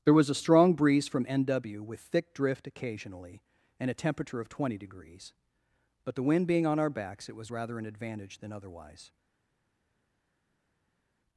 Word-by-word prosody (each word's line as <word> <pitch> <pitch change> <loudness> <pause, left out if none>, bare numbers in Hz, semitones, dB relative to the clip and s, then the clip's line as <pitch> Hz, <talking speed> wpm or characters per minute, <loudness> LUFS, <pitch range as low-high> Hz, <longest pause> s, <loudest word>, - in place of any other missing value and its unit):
There 150 -1 +8
was 155 -2 +6
a - - -1
strong 165 +5 +7
breeze 145 -2 +4
from 130 -4 -2
N 135 0 +1
W 115 -6 -4
with 110 0 -12
thick 170 0 -3
drift 135 -2 -2
occasionally, 100 -10 -11 0.4
and 130 0 -2
a - - -8
temperature 150 -5 -4
of 115 -1 -9
twenty 135 -6 -4
degrees, 95 -3 -18 0.7
but - - -8
the 130 - -4
wind 165 +6 +3
being 170 -1 +2
on 155 0 +1
our 155 0 +2
backs 105 -4 -9
it 120 - -14
was 110 +1 -14
rather 115 0 -7
an 110 - -8
advantage 105 -2 -11
than 105 0 -13
otherwise. 85 -7 -17
125 Hz, 170 wpm, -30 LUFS, 105-145 Hz, 0.7 s, There